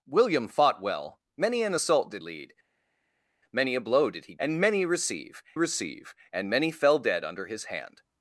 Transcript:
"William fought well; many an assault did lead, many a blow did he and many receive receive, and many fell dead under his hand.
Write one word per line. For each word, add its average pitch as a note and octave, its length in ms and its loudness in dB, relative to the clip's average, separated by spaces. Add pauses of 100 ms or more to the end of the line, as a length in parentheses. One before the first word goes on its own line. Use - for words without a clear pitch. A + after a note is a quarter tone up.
"William D#3 400 2
fought C#3+ 340 4
well; F2 380 -4 (180)
many A#3 240 0
an G3+ 140 0
assault D#3 360 2
did G2 140 -10
lead, E2 340 -14 (960)
many B2+ 240 0
a B2+ 60 0
blow A2+ 300 4
did E2 160 -14
he E2+ 120 -20
and D#3 200 -2
many G3+ 240 2
receive E3 680 -4
receive, - 640 -4 (160)
and G2 180 -4
many D3+ 220 2
fell D3 260 4
dead G2 260 0
under F2 220 -8
his G#2+ 200 -10
hand. B1 360 -12 (200)